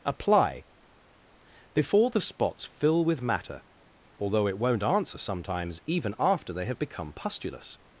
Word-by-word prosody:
Apply -, -, +3 dB, 1.1 s
before 205 Hz, -, +4 dB
the 220 Hz, -4 st, +1 dB
spots -, -, -2 dB
fill 160 Hz, +3 st, +2 dB
with 165 Hz, -5 st, +1 dB
matter, 120 Hz, -2 st, -3 dB, 0.6 s
although 105 Hz, +1 st, +1 dB
it 95 Hz, 0 st, -3 dB
won't 120 Hz, -3 st, +1 dB
answer 195 Hz, -, +1 dB
sometimes 90 Hz, -3 st, -4 dB
even 160 Hz, -, -1 dB
after 190 Hz, -, +2 dB
they 90 Hz, +1 st, -4 dB
have 125 Hz, -, -4 dB
become 85 Hz, -, -6 dB
pustulous. -, -, -6 dB
125 Hz, 135 wpm, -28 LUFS, -, 1.1 s, before